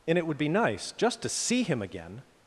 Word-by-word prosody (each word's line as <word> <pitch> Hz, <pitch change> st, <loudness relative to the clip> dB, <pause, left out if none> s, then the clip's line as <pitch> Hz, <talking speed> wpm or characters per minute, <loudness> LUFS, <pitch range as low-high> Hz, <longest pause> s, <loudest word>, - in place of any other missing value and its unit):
And 165 Hz, +2 st, +4 dB
it 175 Hz, -, +1 dB
would 160 Hz, -3 st, -3 dB
be 150 Hz, +1 st, 0 dB
nice 215 Hz, +7 st, +1 dB
just 230 Hz, +2 st, 0 dB
to -, -, -4 dB
see 245 Hz, +2 st, +2 dB
him 160 Hz, -, -1 dB
again! 95 Hz, +4 st, -11 dB
160 Hz, 245 wpm, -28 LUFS, -, -, And